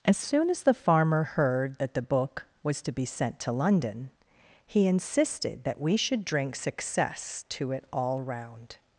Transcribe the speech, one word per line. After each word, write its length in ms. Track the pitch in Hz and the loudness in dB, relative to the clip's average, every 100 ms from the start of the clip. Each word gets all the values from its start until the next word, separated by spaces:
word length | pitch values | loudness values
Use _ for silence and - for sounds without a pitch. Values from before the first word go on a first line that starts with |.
As 140 | - 196 | 4 2
soon 320 | - 285 339 | 2 2 2
as 140 | 349 | 2
the 100 | - | 2
farmer 500 | 247 - 160 160 156 | 2 4 4 4 2
heard 540 | 156 - 135 127 135 135 | 0 2 2 2 -2 -4
that 160 | 135 | -4
the 80 | 131 | -4
book 460 | 120 135 131 - - _ | 0 0 0 -6 -16 _
was 220 | 147 143 | -4 -2
to 80 | - | -4
be 140 | 139 131 | -4 -6
sent 340 | - 127 - | -2 -4 -2
to 120 | - | -4
London, 600 | 120 165 196 120 107 131 _ _ _ _ _ | 0 2 2 2 -6 -12 _ _ _ _ _
he 220 | _ 214 190 | _ 2 4
insisted 760 | 185 - - 302 - - 123 | 2 2 0 0 -2 -8 -4
that 180 | 135 131 | -6 -2
we 140 | 151 | 0
should 300 | 220 - 247 | 0 0 -2
drink 320 | 185 151 135 123 | -2 -2 -2 -4
success 880 | 151 - - - 139 - - - - | -6 -6 -4 -2 -2 -4 -12 -14 -12
to 200 | - 131 | -6 -4
it 140 | 131 - | -6 -6
all 280 | 131 127 135 | -4 -2 -4
round. 560 | 127 120 117 113 120 - _ | -4 -8 -10 -16 -20 -20 _